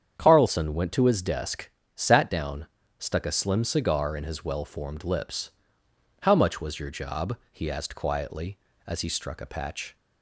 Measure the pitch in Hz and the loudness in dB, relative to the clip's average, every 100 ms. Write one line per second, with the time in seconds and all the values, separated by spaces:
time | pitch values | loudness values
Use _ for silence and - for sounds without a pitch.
0 | _ - 156 160 117 - 78 76 87 - | _ 4 8 8 8 2 -2 -2 -2 4
1 | 127 107 87 69 64 - - _ _ - | 4 2 -2 -4 -4 -10 -14 _ _ -8
2 | - 123 220 87 73 71 - _ _ _ | 6 6 6 -4 -4 -8 -12 _ _ _
3 | - 87 78 - 98 98 117 156 107 76 | -4 -2 -2 -2 0 0 2 0 0 0
4 | 73 76 78 76 - 73 73 - 71 76 | 0 -4 -6 -6 -4 -4 -6 -8 -8 -6
5 | 85 90 - - - _ _ _ _ _ | -2 -2 -2 -10 -12 _ _ _ _ _
6 | _ _ - 202 87 - 78 - 71 - | _ _ 4 4 4 0 -8 -6 -8 -8
7 | 65 71 92 - _ _ 78 71 - - | -8 -4 -4 -6 _ _ -6 -4 -8 -6
8 | 76 71 71 78 87 101 _ _ - 82 | -2 -2 -4 -8 -10 -10 _ _ -8 -6
9 | 82 - 67 69 - - 71 - - _ | -4 -6 -8 -12 -10 -8 -8 -8 -14 _
10 | _ _ | _ _